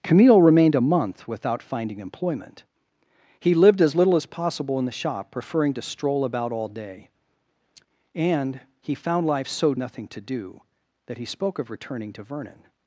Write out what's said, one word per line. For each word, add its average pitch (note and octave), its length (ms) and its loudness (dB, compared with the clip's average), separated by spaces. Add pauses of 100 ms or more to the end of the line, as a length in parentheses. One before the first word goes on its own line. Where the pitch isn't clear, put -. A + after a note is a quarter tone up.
Camille G#3 380 8
remained D#3+ 340 6
a C3 60 2
month C3 460 -2
without A#2 340 -6
finding A2+ 380 -8
employment. G#2 640 -10 (760)
He F3 140 2
lived F#3+ 280 6
as D3+ 140 4
little F3+ 200 4
as D3+ 100 0
possible D3+ 540 -6
in B2+ 60 -2
the B2 60 -6
shop, A2+ 400 -8
preferring D3 440 -2
to B2 60 -8
stroll C#3 440 -4
about A#2+ 260 -6
all A2 160 -6
day; G#2 420 -14 (1040)
and D3 480 -2 (200)
he D3 140 -6
found E3+ 320 -4
life C#3 200 -4
so D3+ 300 0
nothing A#2+ 300 -10
to - 140 -16
do, G#2+ 400 -10 (440)
that A#2 120 -12
he A#2 80 -10
spoke F#3+ 340 -6
of A#2 100 -8
returning G#2+ 440 -10
to G#2+ 100 -16
Vernon. C3 440 -14 (180)